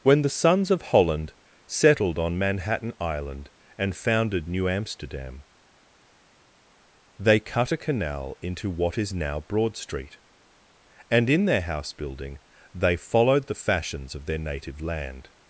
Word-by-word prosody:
When 140 +2 +7
the 140 -1 0
sons 185 +4 +4
of 185 -4 +3
Holland 80 -2 +3 0.3
settled 150 - +4
on 85 +1 -1
Manhattan 100 +4 -1
Island 70 -4 -6 0.3
and 95 -2 -2
founded 110 -7 0
New 95 +1 -1
Amsterdam, 70 -9 -6 1.8
they 110 +1 +7
cut 120 +4 -2
a 165 - +1
canal 75 - -4
into 90 +4 -5
what 85 +1 -2
is 105 -2 -1
now 75 -4 -4
Broad 110 +6 -1
Street; - - -9 0.9
and 115 +1 +5
in 160 +8 +5
their 180 - +3
house 75 -4 -5
building 70 -1 -10 0.4
they 90 -1 +2
followed 130 +9 +3
the - - -5
fashions 70 +1 -2
of 70 - -12
their 80 +1 -3
native 70 -2 -8
land. 75 -5 -7
90 Hz, 140 wpm, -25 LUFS, 75-115 Hz, 1.8 s, When